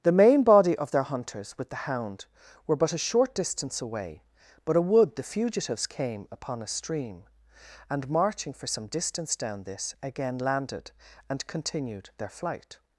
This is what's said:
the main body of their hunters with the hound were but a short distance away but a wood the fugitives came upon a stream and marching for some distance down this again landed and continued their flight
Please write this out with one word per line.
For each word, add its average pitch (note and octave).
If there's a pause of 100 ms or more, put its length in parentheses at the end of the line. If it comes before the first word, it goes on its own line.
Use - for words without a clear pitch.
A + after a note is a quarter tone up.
the E3+
main A3+
body G3+
of C#3+
their C#3
hunters B2
with B2+
the -
hound A#2 (400)
were D#3+
but D3+
a E3
short B3+
distance -
away G#2 (420)
but D#3
a E3+
wood F#3+
the C3
fugitives G#3
came A#2
upon A#2+
a G#2+
stream A#2+ (680)
and C#3
marching E3
for -
some A2
distance D#3+
down G#2
this G2
again C3
landed C3 (360)
and C#3
continued C3
their G#2
flight - (200)